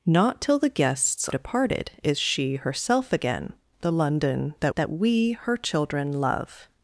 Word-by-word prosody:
Not 185 +9 +4
till 285 0 +3
the 300 0 +2
guests 135 - +2
departed 245 - -2
is 145 -1 +1
she 135 -2 +1
herself 240 - 0
again, - - -2 0.3
the 170 - -1
London 150 -2 0
that 150 -3 0
that 160 -3 -1
we, 230 +7 +2
her 240 +1 -2
children, 145 -5 -2
love. 130 -2 -3
155 Hz, 150 wpm, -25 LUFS, 140-235 Hz, 0.3 s, Not